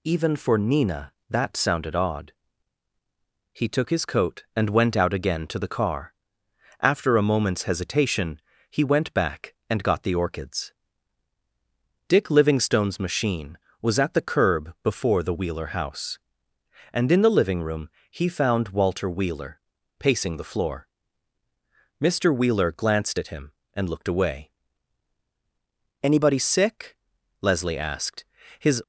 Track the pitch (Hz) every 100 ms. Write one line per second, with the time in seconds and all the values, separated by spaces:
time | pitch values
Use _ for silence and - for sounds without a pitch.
0 | 156 165 160 151 - 110 104 147 110 73
1 | 71 _ _ 113 127 - - 85 78 82
2 | 92 73 78 _ _ _ _ _ _ _
3 | _ _ _ _ _ - 117 - 123 165
4 | - 120 87 - _ - 107 107 117 107
5 | 90 95 95 82 78 101 98 - 104 73
6 | - _ _ _ _ _ _ _ 135 143
7 | 135 113 104 107 104 90 - 87 90 143
8 | 143 - 85 73 _ _ _ - 135 143
9 | 160 - 78 73 - _ _ 110 95 85
10 | 101 87 87 - 67 - - _ _ _
11 | _ _ _ _ _ _ _ _ _ _
12 | _ 190 - 147 143 135 - 113 101 -
13 | 92 - 110 87 73 80 _ _ 117 110
14 | 139 170 - 156 107 82 78 - 107 -
15 | 123 98 85 85 90 78 78 92 73 -
16 | - - _ _ _ _ _ - - 120
17 | 123 180 220 196 95 90 80 80 78 _
18 | _ - 175 - 131 117 107 98 95 -
19 | 98 87 92 73 67 - _ _ _ _
20 | 139 123 92 76 78 - 85 65 _ _
21 | _ _ _ _ _ _ _ _ _ _
22 | 156 180 175 127 123 107 87 80 110 104
23 | - - - 78 73 _ _ - 92 78
24 | - 87 90 69 73 _ _ _ _ _
25 | _ _ _ _ _ _ _ _ _ _
26 | 139 151 147 135 - - 208 _ - _
27 | _ _ _ _ 98 87 87 73 76 71
28 | - - _ _ - - 151 123